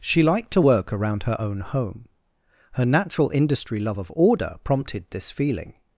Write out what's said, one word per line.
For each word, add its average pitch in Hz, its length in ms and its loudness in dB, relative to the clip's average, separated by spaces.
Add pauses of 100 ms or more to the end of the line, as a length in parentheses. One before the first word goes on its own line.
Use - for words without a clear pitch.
She - 200 2
liked 175 280 0
to 190 100 4
work 127 340 4
around 104 320 -2
her 113 140 0
own 101 220 -4
home. 117 460 -6 (680)
Her 127 120 0
natural 151 460 2
industry 139 500 -2
love 104 180 -4
of 92 200 -10
order 185 480 2
prompted 135 460 -4
this - 200 -6
feeling. 113 440 -4 (240)